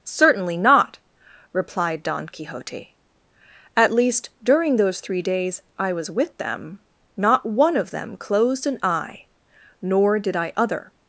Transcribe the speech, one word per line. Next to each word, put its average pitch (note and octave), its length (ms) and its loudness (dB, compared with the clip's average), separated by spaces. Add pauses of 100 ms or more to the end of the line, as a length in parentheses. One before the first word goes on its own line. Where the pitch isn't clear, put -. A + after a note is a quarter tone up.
"Certainly G3+ 540 2
not," A3+ 400 4 (560)
replied E3+ 480 -4
Don D#3 260 -6
Quixote; - 680 -14 (800)
"at A3+ 140 4
least, A#3+ 400 0 (100)
during C#4 360 2
those G3 220 2
three F#3 220 -4
days F#3 400 -4 (160)
I F#3+ 140 -2
was E3+ 180 -6
with A#3+ 280 -2
them D3+ 420 -8 (380)
not G#3 260 2
one C4+ 320 2
of F#3+ 140 -2
them - 260 -10
closed A#3+ 500 0
an B3+ 160 -4
eye, E3+ 440 -4 (560)
nor G3 360 2
did F#3+ 200 -4
I E3+ 180 -4
other." G#3 380 -2 (160)